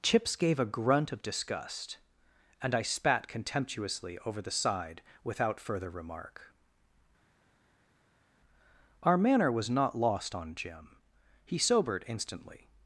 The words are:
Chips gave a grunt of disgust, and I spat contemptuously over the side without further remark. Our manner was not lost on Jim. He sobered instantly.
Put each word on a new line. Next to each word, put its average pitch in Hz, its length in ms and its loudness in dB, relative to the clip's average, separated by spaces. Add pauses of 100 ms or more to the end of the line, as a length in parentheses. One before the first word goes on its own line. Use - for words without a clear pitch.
Chips - 320 4
gave 165 240 2
a 127 60 2
grunt 127 460 2
of 110 100 -8
disgust, - 760 -6 (600)
and 127 140 0
I 117 80 2
spat - 460 0
contemptuously 107 960 -4
over 107 160 -4
the 95 80 -10
side 90 540 -2 (200)
without 113 360 0
further 92 320 -4
remark. 82 640 -12 (2500)
Our 175 140 6
manner 208 340 6
was 113 180 0
not 131 280 2
lost 113 380 2
on 80 200 -8
Jim. 80 420 -12 (480)
He 175 140 -4
sobered 131 480 2
instantly. - 600 -10 (160)